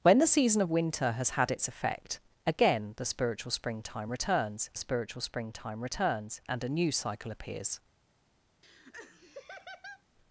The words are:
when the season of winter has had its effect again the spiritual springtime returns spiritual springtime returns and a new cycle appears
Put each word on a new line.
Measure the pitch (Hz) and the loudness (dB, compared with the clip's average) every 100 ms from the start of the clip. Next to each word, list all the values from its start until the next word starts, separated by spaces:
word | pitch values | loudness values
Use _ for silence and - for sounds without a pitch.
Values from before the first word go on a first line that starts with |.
when | - 226 | 10 8
the | |
season | 320 311 247 208 | 8 6 4 4
of | 180 | 4
winter | 165 165 - 127 | 2 2 0 0
has | 117 127 | 0 -2
had | - 123 | 0 0
its | 127 - | 0 -4
effect | - - - - - _ _ - | -4 -4 -4 -8 -12 _ _ -4
again | - 220 120 104 110 | 4 4 4 -2 -6
the | |
spiritual | 127 - 120 107 123 | -6 -2 -2 -2 -6
springtime | - 123 110 - 117 107 | -4 -4 -6 -8 -8 -6
returns | 123 - 175 107 107 - - | -4 0 0 0 -6 -8 -10
spiritual | - 123 110 127 | -4 -4 -4 -8
springtime | - 123 113 - 123 107 | -6 -6 -8 -8 -8 -6
returns | 123 - 185 110 107 - - | -6 0 0 0 -6 -12 -6
and | 123 | -4
a | 123 | -2
new | 151 170 | 0 2
cycle | - 113 104 113 | 0 -4 -6 -8
appears | 107 - 101 98 - _ _ _ _ _ _ _ _ - - - - - - - - 539 740 740 762 762 784 _ _ _ | -8 -8 -6 -6 -10 _ _ _ _ _ _ _ _ -20 -20 -20 -18 -18 -20 -18 -18 -16 -18 -16 -16 -16 -18 _ _ _